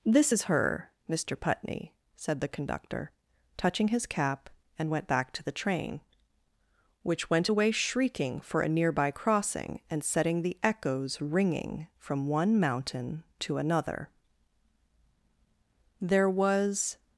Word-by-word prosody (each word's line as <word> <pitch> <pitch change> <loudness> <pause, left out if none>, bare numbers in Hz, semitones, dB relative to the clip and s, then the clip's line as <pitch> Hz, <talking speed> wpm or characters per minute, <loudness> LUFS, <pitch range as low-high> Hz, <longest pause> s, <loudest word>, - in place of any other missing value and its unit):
"This 275 +3 +7
is 230 - +4
her, - - +1 0.2
Mister - - -2
Putney," - - -4 0.2
said - - -3
the - - -3
conductor, - - -6 0.5
touching 185 +4 +2
his 240 +1 0
cap, 135 -3 -2 0.3
and 160 0 -2
went 155 -1 -2
back 130 -1 +1
to - - -6
the - - -4
train, - - -2 1.0
which 170 -1 -1
went 165 +4 +4
away 215 0 +5
shrieking 225 - 0
for 160 - -1
a 165 - +1
nearby 160 -3 +3
crossing 210 +6 0
and 155 -3 -4
setting 165 +2 +2
the 180 +1 -3
echoes 145 -10 0
ringing 160 0 0
from 140 -1 -4
one 170 +9 +3
mountain 135 -1 -1
to 150 - -2
another. 155 -1 -1 1.9
There 195 +1 +5
was 195 +1 +2
165 Hz, 130 wpm, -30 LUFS, 145-200 Hz, 1.9 s, This